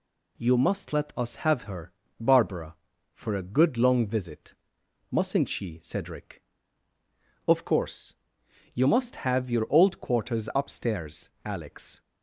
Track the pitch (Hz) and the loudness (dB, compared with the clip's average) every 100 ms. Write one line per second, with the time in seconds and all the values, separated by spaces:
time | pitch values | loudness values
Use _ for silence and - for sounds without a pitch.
0 | _ _ _ _ 117 123 151 202 - 147 | _ _ _ _ 2 4 4 0 -2 -2
1 | 147 - 120 - 160 147 - 92 82 _ | -2 -4 -4 -2 0 0 -2 -8 -8 _
2 | _ _ 120 131 104 90 80 - _ _ | _ _ 4 4 4 -4 -10 -14 _ _
3 | _ _ - 98 92 113 165 117 127 127 | _ _ -4 -2 0 2 2 4 2 4
4 | 107 107 87 76 - _ _ _ _ _ | 0 -2 -4 -14 -18 _ _ _ _ _
5 | _ 143 185 190 143 - 95 80 - 107 | _ -2 0 -2 -2 -4 -8 -10 -6 -6
6 | 85 78 _ - _ _ _ _ _ _ | -6 -12 _ -20 _ _ _ _ _ _
7 | _ _ _ _ - 165 - 143 85 - | _ _ _ _ 0 0 2 0 0 -8
8 | - - _ _ _ _ _ - 131 226 | -10 -14 _ _ _ _ _ 0 2 2
9 | 262 - 131 127 127 117 110 156 190 - | 0 -4 -2 0 0 -2 4 4 4 2
10 | - 123 - 117 107 139 - - 120 101 | -2 -2 0 -4 0 -4 -4 -4 -2 -2
11 | 78 - - _ 107 95 76 - - - | -6 -10 -12 _ -8 -8 -8 -8 -8 -8
12 | _ _ | _ _